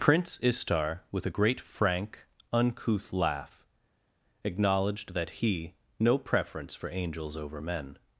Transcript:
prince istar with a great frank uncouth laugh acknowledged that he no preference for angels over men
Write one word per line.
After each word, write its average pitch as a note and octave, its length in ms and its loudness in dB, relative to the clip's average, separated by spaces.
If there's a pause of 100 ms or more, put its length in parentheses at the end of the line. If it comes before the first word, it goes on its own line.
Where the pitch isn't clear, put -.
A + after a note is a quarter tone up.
prince F3 400 4
istar E2 720 0
with F#2+ 140 -2
a F#2+ 40 0
great G#2 320 2
frank F#2+ 680 -2 (260)
uncouth A#2+ 580 2
laugh D#2 540 -2 (760)
acknowledged G2 720 0
that E2+ 160 -2
he E2+ 460 -2 (240)
no A#2 180 4
preference F2 560 -4
for - 160 -8
angels D#2+ 480 -4
over D2+ 240 -8
men D#2 400 -6 (200)